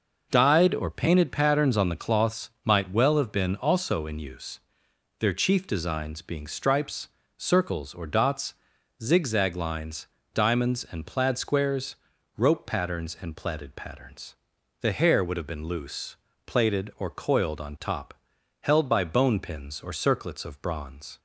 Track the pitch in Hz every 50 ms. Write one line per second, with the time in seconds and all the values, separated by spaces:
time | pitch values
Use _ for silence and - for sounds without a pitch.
0 | _ _ _ _ _ _ - 123 127 139 151 165 180 180 156 - - 82 - -
1 | - - 180 185 175 127 - - 147 151 151 147 151 139 110 107 95 90 82 -
2 | - - 113 107 110 113 - - - - _ _ _ 107 104 101 98 92 95 107
3 | 123 147 156 151 135 104 - 101 92 90 95 - - 143 175 180 - - 104 82
4 | 78 78 76 78 76 67 64 - - - - - _ _ _ _ _ _ _ _
5 | _ _ _ _ 113 101 90 - - - 196 185 190 - 110 87 80 87 80 78
6 | 78 78 78 - - - 87 78 76 76 - - - 139 135 147 147 - - -
7 | - _ _ _ _ _ _ _ - - 175 185 180 - 92 78 71 71 - 85
8 | 85 78 - 110 117 135 139 - - - - _ _ _ _ _ _ _ _ _
9 | 117 117 160 185 160 123 107 104 98 95 82 90 87 82 80 80 80 80 78 -
10 | - _ _ _ _ _ _ 110 107 110 120 123 123 123 123 123 - - - 82
11 | 78 - - 131 127 135 127 - - - 143 143 143 139 139 135 127 - - _
12 | _ _ _ _ _ _ _ - 113 139 165 - - - - 98 90 85 87 85
13 | 82 82 - - 98 85 76 - - 90 80 78 71 69 - - - 73 71 76
14 | 76 - - - - - - _ _ _ _ _ _ _ _ _ - 110 98 -
15 | 156 175 147 107 92 85 90 85 82 73 82 76 78 82 87 80 71 67 - -
16 | - - - _ _ _ _ _ _ - - 123 117 110 101 95 98 110 _ _
17 | 98 85 - - - - 143 120 95 80 76 71 76 73 76 - - - 90 73
18 | 69 _ - _ _ _ _ _ _ _ _ _ - - 151 156 151 127 120 104
19 | 92 82 82 123 135 131 110 95 - - 82 73 69 69 71 - - 87 85 -
20 | - 139 131 - - 90 76 - - 82 71 - - 87 82 76 71 67 67 69
21 | - - - _